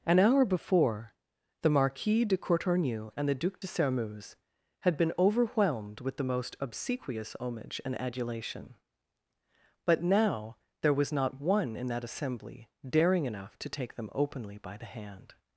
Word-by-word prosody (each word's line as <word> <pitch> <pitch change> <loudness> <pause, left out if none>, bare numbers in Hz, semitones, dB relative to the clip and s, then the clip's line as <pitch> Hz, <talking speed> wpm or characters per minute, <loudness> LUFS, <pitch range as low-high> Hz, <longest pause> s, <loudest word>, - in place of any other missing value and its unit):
An 170 +1 +6
hour 250 +8 +7
before, 155 - +1 0.5
the 160 - +5
Marquis 150 - +3
de 200 -3 +3
Courtornieu 170 - 0
and 145 0 -1
the 140 - +2
Duc 180 +8 -3
de 190 - -7
Sairmeuse 120 - -2 0.5
had 175 -4 +3
been 165 -1 +2
overwhelmed 195 - +2
with 135 +1 -5
the 140 - -2
most 125 -1 -2
obsequious 130 - -5
homage 120 -3 -6
and 130 -1 -4
adulation. 120 -2 -5 1.1
But 165 -1 +4
now 175 - +2 0.3
there 150 -1 +6
was 145 +1 +1
not 135 -1 -1
one 180 - +1
in 125 - -5
that 120 0 -3
assembly 120 -2 -7 0.2
daring 165 +4 +4
enough 105 -4 -7
to - - -6
take 130 -4 -6
them 110 -3 -8
openly 130 -8 -3
by 100 -1 -11
the 120 - -12
hand. 100 -2 -12
135 Hz, 155 wpm, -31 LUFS, 115-175 Hz, 1.1 s, hour